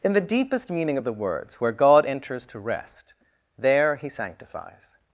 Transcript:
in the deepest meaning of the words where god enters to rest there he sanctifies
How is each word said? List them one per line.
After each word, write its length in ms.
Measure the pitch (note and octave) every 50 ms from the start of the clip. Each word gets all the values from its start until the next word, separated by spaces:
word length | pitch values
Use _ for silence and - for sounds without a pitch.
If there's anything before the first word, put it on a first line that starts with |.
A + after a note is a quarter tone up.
| -
in 100 | G3 G3+
the 80 | G#3
deepest 480 | F#3 - A3 B3 C4 C4 C4+ A#3 - -
meaning 280 | F3+ E3 D#3+ D#3 C#3
of 80 | C3+ A2+
the 80 | B2
words 440 | A2 G#2 G#2 F#2+ E2 C#2 - - -
where 160 | - A#2+ A#2
god 340 | A2 A2+ C#3 C#3 D3 D3 D3+
enters 400 | C#3 C3+ C3+ - - C3 B2 -
to 120 | - - A2
rest 560 | G2 A#2 G#2 D2+ - - - - - - _ _ _ _ _ _ _ _ _
there 400 | - A2+ C3 C3+ C#3+ D3 D#3 D3
he 120 | B2+ -
sanctifies 880 | C#3 - - A2 F#2 E2+ - - _ - E2 E2 E2+ - _ - - _ _ _ _